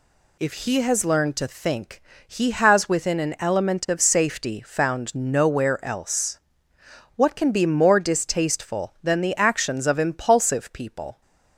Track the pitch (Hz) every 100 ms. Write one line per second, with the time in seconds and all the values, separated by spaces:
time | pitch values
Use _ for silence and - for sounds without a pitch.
0 | _ _ _ _ 156 - - 262 240 247
1 | 165 156 151 143 135 - 170 123 101 -
2 | _ - _ - 247 214 220 202 - 175
3 | 180 170 151 - 175 190 190 185 - 170
4 | - 175 156 - 127 107 - - 139 127
5 | 117 131 127 143 156 143 135 131 - 104
6 | 82 - - - _ _ _ _ - -
7 | _ - 294 - 302 202 170 156 165 202
8 | 170 160 - 180 160 - - 107 90 _
9 | 165 170 180 - 214 233 - 131 135 143
10 | 160 160 - 233 - 123 - - 117 -
11 | 76 - _ _ _